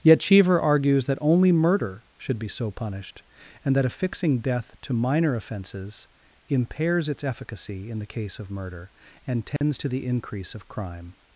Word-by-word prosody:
Yet 160 0 +10
Cheever 185 -3 +7
argues 140 -3 +3
that 135 0 0
only 175 +5 +6
murder 165 - +2
should 130 -5 -4
be 110 - -6
so 110 +2 -3
punished, 100 -3 -9 0.4
and 135 -1 +2
that 135 -1 +3
affixing 150 0 0
death 125 -1 -3
to 135 - -4
minor 135 +5 +2
offenses 100 -2 -8 0.4
impairs 155 +6 0
its 145 -1 -4
efficacy 110 -6 -6
in 110 -2 -6
the 105 - -8
case 105 -3 -7
of 100 -2 -10
murder, 95 -1 -9 0.4
and 120 -3 -2
tends 145 0 -1
to 140 - -3
the 130 0 -4
increase 110 -6 -4
of 105 - -13
crime. 90 -3 -10
125 Hz, 170 wpm, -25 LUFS, 105-150 Hz, 0.4 s, Yet